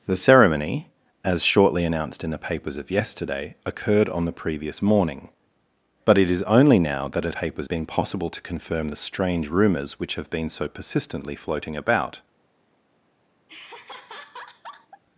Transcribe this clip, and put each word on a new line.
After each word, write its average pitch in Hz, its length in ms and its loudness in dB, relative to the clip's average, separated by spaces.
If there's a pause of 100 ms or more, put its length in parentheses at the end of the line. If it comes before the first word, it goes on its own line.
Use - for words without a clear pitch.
The 95 100 0
ceremony, 98 720 6 (340)
as 90 200 0
shortly 92 420 4
announced 80 380 -4
in 80 80 -4
the 78 80 -6
papers 76 360 -6
of 71 140 -10
yesterday, 80 640 -4 (120)
occurred 104 420 0
on 85 160 -2
the 82 60 -2
previous 78 500 -6
morning; 98 480 2 (760)
but - 120 8
it 92 140 4
is 90 120 0
only 123 360 6
now 71 300 -2
that - 140 -4
it 82 120 -4
papers 78 360 -6
been 80 240 -6
possible 85 420 -4
to - 120 -12
confirm 82 480 -6
the 73 60 -8
strange 87 540 -2
rumours 82 500 2
which - 140 -6
have - 160 -8
been 80 200 -4
so 78 180 -6
persistently 73 680 -6
floating 76 400 -6
about. 73 460 -2 (3000)